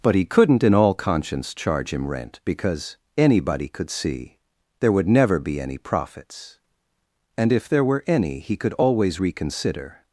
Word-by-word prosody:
But 115 -4 +3
he 95 -2 +3
couldn't 140 - +5
in 110 -3 +6
all 105 -1 +6
conscience 75 -7 -4
charge - - -3
him 70 - -4
rent 65 -4 -9
because, - - -5 0.2
anybody 140 -10 +3
could - - -9
see, 60 -1 -6 0.4
there 115 - +3
would 95 -2 +1
never 115 -6 +5
be 75 0 -6
any 65 0 -8
profits. - - -8 0.8
And 115 +1 +2
if 115 -3 -1
there 145 -2 +3
were 135 +1 0
any, 80 - 0
he - - -5
could - - -3
always 110 -9 +1
reconsider. 85 -5 -5
100 Hz, 165 wpm, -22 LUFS, 75-120 Hz, 0.8 s, in